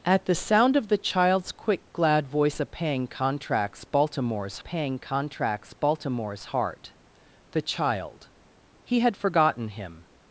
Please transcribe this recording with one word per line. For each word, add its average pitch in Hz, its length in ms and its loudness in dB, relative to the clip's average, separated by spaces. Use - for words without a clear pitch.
At 190 220 2
the 185 80 2
sound 226 420 4
of 240 120 2
the 208 100 2
child's 185 540 2
quick, - 420 -4
glad 151 320 2
voice 147 340 0
a 147 60 0
pang 135 420 -4
contracts 131 800 -2
Baltimore's 120 720 -2
pang 139 400 -4
contracts 139 760 -4
Baltimore's 123 720 -2
heart. - 480 -4
The 160 100 0
child 113 680 -4
He 247 160 0
had 226 160 2
forgotten 156 540 2
him. 90 340 -12